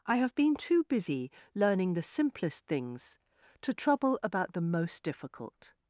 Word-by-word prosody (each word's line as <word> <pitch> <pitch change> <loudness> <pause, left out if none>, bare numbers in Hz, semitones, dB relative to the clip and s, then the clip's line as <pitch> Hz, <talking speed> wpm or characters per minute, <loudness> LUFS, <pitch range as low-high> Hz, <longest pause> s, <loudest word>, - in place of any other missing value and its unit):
I 235 - +3
have 250 0 +2
been 295 +2 +4
too 340 +3 +3
busy 150 - -2 0.2
learning 195 -3 +3
the 170 - -1
simplest 245 - -2
things 125 -5 -5 0.4
to 265 - 0
trouble 275 -3 +3
about 190 -4 -1
the 180 - -4
most 170 0 -2
difficult." - - -10
200 Hz, 155 wpm, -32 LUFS, 170-265 Hz, 0.4 s, been